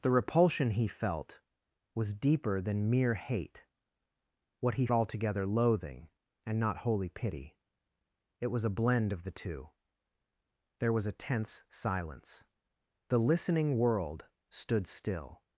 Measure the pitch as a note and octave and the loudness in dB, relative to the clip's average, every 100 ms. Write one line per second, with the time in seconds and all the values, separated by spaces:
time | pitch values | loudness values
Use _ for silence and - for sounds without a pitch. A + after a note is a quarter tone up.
0 | C3 B2 - D#3+ F3 - B2+ G#2+ A2 - | 4 2 4 4 4 4 0 2 0 0
1 | G#2 E2 - - _ _ _ _ _ A2+ | -2 -2 -8 -16 _ _ _ _ _ -4
2 | G#2+ G#2 C#3 D#3 A2 F#2+ F#2+ G#2 G#2+ B2 | -4 0 2 2 2 -2 0 0 2 2
3 | B2+ A2+ - A2+ D#2 - _ _ _ _ | 2 0 -2 -4 -4 -14 _ _ _ _
4 | _ _ _ _ _ _ B2 A2+ A#2+ A#2 | _ _ _ _ _ _ -2 0 2 2
5 | A2 A2 G#2+ G2 G2 A2 A#2+ A2 D2+ B1+ | 2 -2 -2 -2 0 2 4 2 -2 -12
6 | D#2+ _ _ _ - A2 A2 - A#2+ G#2+ | -18 _ _ _ -4 0 0 0 -2 0
7 | F#2 - A2 C#2+ C#2 _ _ _ _ _ | -2 -4 -6 -6 -12 _ _ _ _ _
8 | _ _ _ _ A#2+ A2+ A2 F#2+ A#2 B2 | _ _ _ _ -4 -2 -2 0 2 2
9 | G#2+ F#2+ F2+ - G2 D2 C2+ _ _ _ | 2 -2 -6 -8 -8 -8 -10 _ _ _
10 | _ _ _ _ _ _ _ _ A#2 A2+ | _ _ _ _ _ _ _ _ 0 2
11 | G#2 - - A#2+ G#2+ - _ - A2 F#2+ | 0 -6 -4 -2 -2 -6 _ -6 -2 -2
12 | D#2+ C2+ - - _ _ _ _ _ _ | -4 -10 -12 -12 _ _ _ _ _ _
13 | _ B2 A#2 E3+ - D#3+ D3+ B2 A#2+ A2 | _ 2 4 2 2 2 2 2 2 2
14 | D#2+ D#2+ - _ _ - - A2+ F#2 - | -2 -8 -14 _ _ -12 -2 0 0 -6
15 | - F2+ C2+ - _ | -4 -6 -8 -16 _